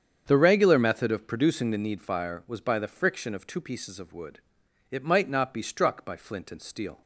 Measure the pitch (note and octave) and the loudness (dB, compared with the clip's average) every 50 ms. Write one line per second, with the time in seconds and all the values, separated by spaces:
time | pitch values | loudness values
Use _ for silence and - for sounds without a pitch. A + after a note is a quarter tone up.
0 | _ _ _ _ _ - C#3 C#3 D#3 F3 G#3 G3+ G#3 F#3 D#3+ C3 A#2 A2+ G#2+ - | _ _ _ _ _ 4 6 6 8 6 6 6 6 6 6 6 6 2 2 0
1 | B2 A2 A2 G2+ - - A#2+ A2+ C#3 E3 D#3 - B2 A#2 A2 G#2 G#2 G#2+ G#2 F#2 | 0 -2 -2 -4 -4 -8 -2 2 2 2 2 0 -2 -2 -2 -2 -2 -4 -6 -6
2 | - - F#2+ F2 F2 F2 F2 F2 - - A#2+ G2+ _ C3 A#2 G#2+ G#2 G2+ - - | -6 -4 -4 -4 -4 -6 -8 -10 -10 -12 -12 -6 _ -2 -2 -2 -2 -6 -6 -2
3 | F3 F#3 F3+ - - A#2+ G#2 F#2+ - - - F3+ - - B2+ A2 - - F#2 F#2+ | -2 -2 -2 -2 -8 -8 -8 -8 -10 -10 -10 -10 -8 -8 -10 -10 -10 -14 -12 -14
4 | F#2 E2 - E2+ E2 D2 C#2+ - _ _ _ _ _ _ _ _ _ _ C3 C3+ | -16 -14 -12 -14 -14 -14 -14 -20 _ _ _ _ _ _ _ _ _ _ -10 -8
5 | C3 D#3+ F3 G3+ - C3 C#3 C3+ C3 B2+ - A#2 G#2+ - - - F#3 C3 - - | 0 2 2 2 2 0 -2 -2 -2 -2 -4 -8 -8 -8 -2 0 0 0 0 -2
6 | _ - F2+ - - - A2 F#2 E2+ - F2 E2 - - - - G#2 F2 C2+ _ | _ -12 -12 -12 -10 -10 -10 -10 -10 -12 -16 -14 -14 -14 -10 -8 -8 -8 -10 _
7 | _ | _